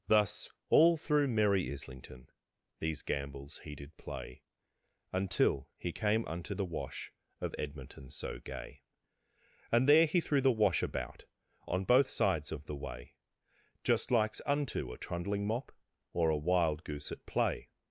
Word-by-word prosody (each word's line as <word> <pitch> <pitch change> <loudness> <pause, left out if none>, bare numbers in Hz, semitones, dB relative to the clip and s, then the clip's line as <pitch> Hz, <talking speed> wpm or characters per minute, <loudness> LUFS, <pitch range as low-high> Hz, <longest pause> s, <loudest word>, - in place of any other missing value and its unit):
Thus 105 -2 +3 0.2
all 165 +1 +7
through 150 -2 +2
merry 105 - +2
Islington 65 -2 -9 0.5
These 80 -4 -2
gambols 70 +1 -4
he 75 -4 -8
did 70 +2 -12
play, 65 - -8 0.7
Until 95 -7 +1
he 90 - -3
came 110 +4 +1
unto 85 +1 -4
the 100 - -1
Wash 75 -6 -6 0.3
Of - - -3
Edmonton 70 -2 -7
so - - -5
gay; - - -8 0.9
And 120 +3 +4
there 160 +3 +8
he 175 +4 +3
threw 145 -4 +1
the 135 0 +5
Wash 105 -6 +3
about - - -4 0.4
On 90 +2 0
both 130 +4 +6
sides 80 -7 +1
of 75 -2 -5
the 75 - -5
way, 70 - -8 0.7
Just - - +2
likes 110 -3 +2
unto 140 - 0
a - - -8
trundling 100 +4 -2
mop, 115 +6 -2 0.4
Or 85 -2 +3
a 80 - +2
wild 80 0 +2
goose 75 -1 -5
at - - -8
play. - - 0
90 Hz, 150 wpm, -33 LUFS, 75-115 Hz, 0.9 s, there